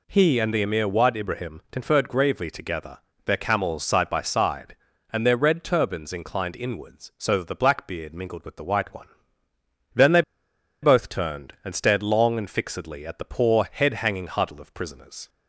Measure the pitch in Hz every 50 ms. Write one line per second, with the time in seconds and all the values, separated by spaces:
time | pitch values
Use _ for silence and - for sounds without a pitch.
0 | _ _ - 196 190 170 135 117 110 110 107 110 101 104 107 110 110 101 95 110
1 | 120 127 117 110 104 95 85 - 90 80 78 82 _ _ - 131 - - 156 143
2 | 131 - - 127 139 143 123 - 87 80 - - 82 - 85 80 - - - -
3 | _ _ _ _ _ - 101 - - - 113 104 95 87 80 78 - - 104 92
4 | 85 - 82 78 - - - 117 104 87 73 67 - - - _ _ _ _ _
5 | _ _ - 110 113 123 123 120 139 151 165 170 - - 180 165 139 98 92 80
6 | 78 76 92 87 85 - - 98 92 90 - - 120 127 113 80 71 - - _
7 | - - _ _ - - 107 95 87 - 92 _ 123 131 139 - _ - 92 82
8 | 78 76 76 85 92 87 87 82 _ - _ - - 82 101 101 98 - - -
9 | - _ _ _ _ _ _ _ _ _ _ _ _ _ _ _ _ _ _ 117
10 | 131 147 170 175 165 _ _ _ _ _ _ _ _ _ _ _ - 151 135 120
11 | - - - - 87 80 76 73 69 67 - _ _ 101 90 - - 110 104 98
12 | 104 104 107 110 117 117 117 113 104 92 - - - - - 92 78 80 78 71
13 | 73 78 - - - _ - - 123 117 113 110 98 - - - 113 113 110 -
14 | - 110 101 92 90 85 - - 92 - 78 71 73 _ _ - 92 78 71 65
15 | 67 65 - - - _ _ _ _